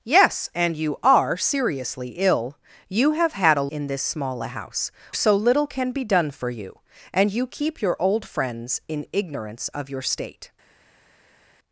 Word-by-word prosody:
Yes, 350 - +5
and 170 -1 +1
you 155 -2 -2
are 265 - +6
seriously 130 - -1
ill, 145 -8 +1 0.3
you 245 +10 +3
have 330 +1 +1
had 165 -6 +5
a 140 -1 -1
in 145 0 -5
this 140 -1 -3
small 130 -5 -3
house, 115 - -4 0.2
so 210 -2 +4
little 245 +8 +3
can 255 -2 -3
be 265 0 -3
done 180 - +2
for 125 -2 -5
you, 105 -6 -10 0.3
and 195 +2 +4
you 245 +4 -1
keep 305 +5 -4
your 195 -6 +1
old 205 +4 +1
friends 120 -1 -3
in 150 -2 -5
ignorance 135 - -4
of 145 -2 -8
your 135 -1 -6
state. - - -4
170 Hz, 165 wpm, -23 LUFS, -, 0.3 s, are